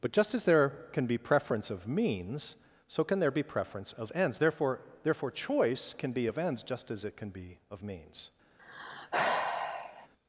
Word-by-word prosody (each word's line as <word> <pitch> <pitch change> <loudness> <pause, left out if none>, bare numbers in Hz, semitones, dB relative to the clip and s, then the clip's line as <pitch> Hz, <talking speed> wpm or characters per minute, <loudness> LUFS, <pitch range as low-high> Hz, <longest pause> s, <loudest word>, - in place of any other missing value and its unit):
But - - -2
just 210 +2 +4
as 245 -5 -1
there 150 -5 +5
can 145 - 0
be 120 -1 0
preference 120 -2 +2
of 100 -1 -8
means, 130 - -2 0.3
so 160 - +1
can 195 +5 +1
there 145 - +4
be 150 - +1
preference 100 -8 -5
of 110 -2 -9
ends. 190 +2 +1
Therefore 150 -4 +2 0.2
Therefore 160 0 0
choice 260 - 0
can 140 - -4
be 125 -1 0
of 115 - -2
ends, 160 -9 -1
just 125 -1 -7
as 105 -2 -6
it 105 - -8
can 105 - -10
be 90 -2 -15
of 100 -1 -14
means. 95 -7 -10
130 Hz, 175 wpm, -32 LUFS, 105-155 Hz, 0.3 s, there